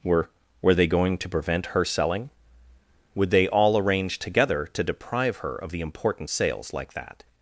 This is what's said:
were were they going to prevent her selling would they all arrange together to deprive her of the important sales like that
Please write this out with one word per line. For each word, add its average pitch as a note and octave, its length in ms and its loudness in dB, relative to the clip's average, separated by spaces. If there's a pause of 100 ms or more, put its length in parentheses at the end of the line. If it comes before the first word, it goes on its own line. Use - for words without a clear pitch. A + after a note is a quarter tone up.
were E2+ 280 2 (320)
were F#2 100 6
they F2 140 4
going F2+ 320 0
to - 100 -8
prevent E2+ 380 -2
her F2+ 180 0
selling F#2 460 -4 (840)
would G2 160 2
they F#2 180 6
all G#2+ 280 4
arrange F#2+ 420 0
together F2 540 0
to F2+ 120 -2
deprive A#2+ 540 -4
her B1+ 180 -8
of F2 160 -10
the E2+ 100 -6
important E2 500 -4
sales B1+ 420 -4
like C2+ 220 -8
that - 300 -14 (180)